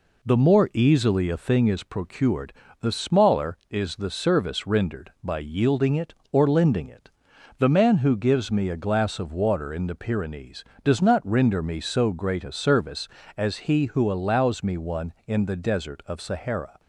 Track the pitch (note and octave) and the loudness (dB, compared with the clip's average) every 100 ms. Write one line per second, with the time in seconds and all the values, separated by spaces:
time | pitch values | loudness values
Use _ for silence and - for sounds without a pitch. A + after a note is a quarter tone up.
0 | _ _ A#2 A#2+ C#3+ G#3 F#3 - B2 D3+ | _ _ 0 2 6 4 4 2 4 4
1 | A2+ F#2+ F2 E2 - B2+ A#2 F#2+ - G#2 | 2 2 0 -4 0 2 2 0 -6 -10
2 | F2 - C3 D#2+ C#2 - - _ A#2 - | -10 -2 0 0 -6 -16 -20 _ -6 -6
3 | - F3+ G#3 F2 D2+ - _ G#2 F#2+ - | 0 4 4 2 -2 -8 _ -6 -4 -6
4 | G2 - E3 F3+ E2+ - F#2+ G#2+ F#2 D2 | -8 -2 0 0 0 -8 0 0 0 -4
5 | - _ - D#2+ D2+ E2+ A#2+ C#3 C3+ D3 | -18 _ -6 -6 -6 0 0 2 0 0
6 | E3 - _ C#3 C#3+ D3+ E3+ G2 D2 - | -4 -14 _ 2 4 4 4 2 -4 -16
7 | - _ _ _ - _ C3 E3 A3+ G3 | -20 _ _ _ -20 _ 2 4 4 4
8 | C#3 A2+ A#2 C3+ G#2+ G#2 F#2+ E2+ F#2+ G#2+ | 2 2 2 0 0 -2 0 -4 -2 0
9 | G#2+ - E2 E2 G#2+ F#2 D2 D#2+ F2+ D#2+ | 0 -4 -8 -2 0 0 -4 -6 -6 -6
10 | - A2+ D#2+ D2 B1+ - - - C#3 B2 | -4 -4 -4 -10 -14 -20 -20 -4 0 2
11 | G3 A#3 - A#2 B2+ F#2+ E2 E2 - B2+ | 4 2 2 2 4 2 -2 -6 -4 0
12 | A#2 E2+ F#2+ F#2 C#2+ - - C3+ D#2+ D2 | 0 0 -4 -4 -6 -6 2 2 0 -12
13 | - - - - G#2 - - D3+ C#3 C3 | -14 -18 -16 -4 -4 -4 -2 0 0 0
14 | A2 F#2 F#2+ A#2+ C3 A2 G2 F2 E2 E2 | 0 0 0 0 0 -2 -4 -4 -4 -6
15 | E2+ - - A2 G2 F#2 G2+ G2 D2+ C#2+ | -6 -10 -4 -2 0 -2 -2 -2 -4 -14
16 | - F2+ - F#2 - G#2+ C#2 _ | -10 -10 -8 -8 -4 -6 -8 _